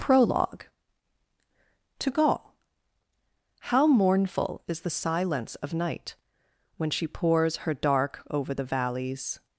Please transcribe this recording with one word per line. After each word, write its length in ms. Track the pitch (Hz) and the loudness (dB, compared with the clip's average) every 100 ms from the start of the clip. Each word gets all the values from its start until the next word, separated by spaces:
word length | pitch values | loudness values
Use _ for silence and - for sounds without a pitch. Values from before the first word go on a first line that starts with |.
PROLOGUE 640 | - 262 202 - - - - _ _ _ _ _ _ _ _ _ _ _ _ _ | 6 6 6 2 0 -4 -20 _ _ _ _ _ _ _ _ _ _ _ _ _
TO 100 | 277 | -4
GAUL 460 | 277 302 - - _ _ _ _ _ _ _ _ _ _ _ | 2 2 2 -6 _ _ _ _ _ _ _ _ _ _ _
How 260 | - 247 302 | 0 4 6
mournful 760 | 247 190 190 196 - - - - | 6 6 4 0 -2 -4 -6 -8
is 140 | 170 | -6
the 100 | 165 | -6
silence 680 | - 165 165 185 143 113 - | -6 -4 -2 -2 -2 -6 -10
of 180 | 143 | -6
Night 420 | 165 175 - - - _ _ _ _ _ _ | -4 -4 -6 -12 -18 _ _ _ _ _ _
When 120 | 156 | -6
she 160 | - 160 | -4 -6
pours 600 | - 170 165 165 - - | -2 2 2 2 -2 -6
her 60 | |
dark 480 | 143 147 139 139 - - | -2 0 2 0 -6 -6
over 240 | 147 139 | -4 -2
the 100 | 135 | -6
valleys! 760 | 131 135 127 123 131 131 - - _ | -4 -2 -2 -4 -6 -6 -10 -12 _